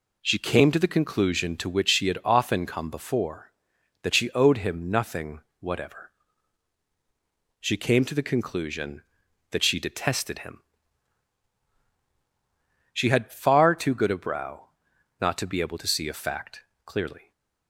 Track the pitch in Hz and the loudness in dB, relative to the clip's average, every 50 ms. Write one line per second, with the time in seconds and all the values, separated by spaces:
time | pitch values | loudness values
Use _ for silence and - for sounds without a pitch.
0 | _ _ _ _ _ - - 101 - - - 160 143 151 147 165 175 175 - 160 | _ _ _ _ _ -2 -2 -2 -2 4 6 6 6 6 6 2 0 2 2 0
1 | 151 - - - 101 92 85 - - 85 85 - - 92 87 98 95 - - - | 0 0 2 2 2 2 2 0 -2 -4 -4 -4 -6 -2 0 0 2 2 2 2
2 | 101 92 90 92 - 107 117 123 120 - 117 92 90 85 - - 82 80 80 - | 2 0 -2 -2 2 4 4 4 4 2 0 -2 -2 -4 -6 -8 -6 -6 -8 -10
3 | - - 131 123 95 80 78 - - _ _ _ _ _ _ _ _ _ _ _ | -6 -4 -2 -2 -2 -4 -6 -12 -18 _ _ _ _ _ _ _ _ _ _ _
4 | - 90 - - 120 120 - 123 131 143 143 110 92 98 85 85 85 87 101 113 | -4 0 0 0 0 0 2 6 6 6 6 4 0 -4 -4 -4 -4 0 0 0
5 | 120 - - 87 78 76 76 78 _ _ _ _ - 90 87 - 69 73 - - | 0 0 -6 -8 -6 -8 -10 -14 _ _ _ _ -6 -6 -4 -4 -6 -12 -12 -18
6 | - - _ _ _ _ _ _ _ _ _ _ _ _ _ _ _ _ _ _ | -20 -20 _ _ _ _ _ _ _ _ _ _ _ _ _ _ _ _ _ _
7 | _ _ _ _ _ _ _ _ _ _ _ _ - - 107 - - - 120 123 | _ _ _ _ _ _ _ _ _ _ _ _ -4 -4 -2 -2 2 2 4 4
8 | 131 - 156 147 139 - 139 123 113 - - 90 80 76 78 82 73 71 71 - | 2 2 -2 -4 -2 0 -2 -2 -2 -2 -6 -6 -6 -6 -6 -8 -8 -8 -10 -14
9 | _ _ _ _ _ _ _ _ _ _ - 87 - - - 85 80 - _ - | _ _ _ _ _ _ _ _ _ _ -2 0 0 0 0 -2 -6 -6 _ -2
10 | - 143 131 - - - - - - - - - _ _ _ _ _ _ _ _ | -2 -2 -2 -2 -4 -8 -10 -12 -12 -16 -18 -18 _ _ _ _ _ _ _ _
11 | _ _ _ _ _ _ _ _ _ _ _ _ _ _ _ _ _ _ _ _ | _ _ _ _ _ _ _ _ _ _ _ _ _ _ _ _ _ _ _ _
12 | _ _ _ _ _ _ _ _ _ _ _ _ _ _ _ _ _ _ _ - | _ _ _ _ _ _ _ _ _ _ _ _ _ _ _ _ _ _ _ -2
13 | - 117 131 123 110 - - - - 139 135 147 156 165 170 165 - 143 127 113 | 2 2 2 2 0 -2 -18 0 2 4 6 8 6 6 4 2 0 -2 2 2
14 | 113 98 98 92 - 85 73 73 67 67 67 - - _ _ _ _ _ _ _ | 0 0 0 -2 -4 -6 -6 -6 -6 -10 -12 -16 -20 _ _ _ _ _ _ _
15 | _ _ _ _ 95 90 85 - 104 90 92 90 85 76 82 80 - - - - | _ _ _ _ -2 -2 0 -2 -6 -4 -2 -4 -4 -4 -6 -6 -4 -4 -4 -2
16 | 80 76 73 - - - 69 73 - - - - _ _ _ _ _ - - 110 | -4 -8 -8 -6 -6 -6 -6 -6 -10 -14 -20 -20 _ _ _ _ _ -6 -4 -4
17 | 87 76 - - - _ _ _ _ _ _ _ _ | -4 -4 -8 -14 -20 _ _ _ _ _ _ _ _